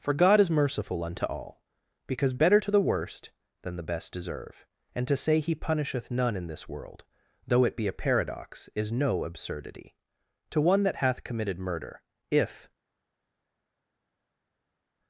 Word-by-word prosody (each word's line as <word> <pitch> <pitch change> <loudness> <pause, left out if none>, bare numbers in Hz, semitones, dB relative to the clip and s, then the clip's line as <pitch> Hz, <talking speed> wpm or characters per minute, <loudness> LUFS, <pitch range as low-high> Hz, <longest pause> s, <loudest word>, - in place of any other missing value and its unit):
For 145 - 0
God 185 +7 +7
is 200 -3 +6
merciful 140 - 0
unto 85 +1 -3
all, - - -9 0.5
because 130 0 0
better 170 +10 +6
to 205 -1 +1
the 205 -1 +6
worst - - -2 0.3
than 90 - -6
the 85 - -6
best 85 0 -4
deserve; 90 -1 -8 0.3
and 125 +1 -2
to 140 - +4
say 155 +2 +4
he 160 +1 -1
punisheth 150 -7 -2
none 120 -4 0
in 90 -2 -5
this 80 -2 -7
world, - - -11 0.4
though 125 +1 +4
it - - 0
be 110 -4 -1
a - - -2
paradox, - - -2
is 105 +1 -2
no 135 +2 +1
absurdity. 80 -3 -7 0.5
To 150 - +2
one 195 +5 +4
that 195 - -1
hath 130 -1 +1
committed 110 -6 -4
murder, 90 -4 -6 0.3
if - - +1
125 Hz, 155 wpm, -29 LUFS, 95-155 Hz, 0.5 s, God